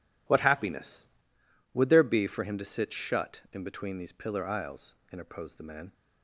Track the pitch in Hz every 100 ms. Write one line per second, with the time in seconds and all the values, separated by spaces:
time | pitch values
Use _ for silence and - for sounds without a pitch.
0 | _ _ _ 139 139 143 101 69 - -
1 | - _ _ _ _ _ _ 127 131 160
2 | 131 113 98 - 101 101 98 - 104 -
3 | - 113 - - - 98 92 - 101 92
4 | 87 - 113 101 90 104 76 69 - _
5 | _ 92 85 - 80 - 80 78 92 _
6 | _ _